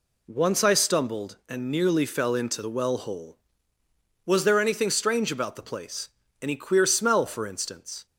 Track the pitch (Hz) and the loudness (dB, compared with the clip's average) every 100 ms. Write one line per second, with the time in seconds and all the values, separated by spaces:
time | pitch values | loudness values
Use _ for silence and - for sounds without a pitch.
0 | _ _ - 113 175 196 214 190 - 170 | _ _ -10 0 0 4 4 4 2 0
1 | 123 110 104 - _ 127 127 151 185 165 | 0 -4 -8 -14 _ -8 -4 0 2 2
2 | 139 - 123 123 120 - 110 117 127 123 | 0 0 0 0 -2 -4 -4 -2 -2 -2
3 | - 92 82 - _ _ _ _ _ _ | -4 -8 -10 -20 _ _ _ _ _ _
4 | _ _ - 190 180 208 214 214 214 - | _ _ 0 2 4 4 2 0 0 0
5 | 214 233 214 135 110 - - 110 85 - | 0 0 -2 -2 -6 -6 -10 -10 -10 -12
6 | - _ _ _ 139 143 - 190 185 - | -12 _ _ _ -6 -6 2 4 4 2
7 | 233 214 135 - 107 92 - 87 - - | 4 2 2 -4 -8 -6 -8 -10 -14 -16
8 | - | -16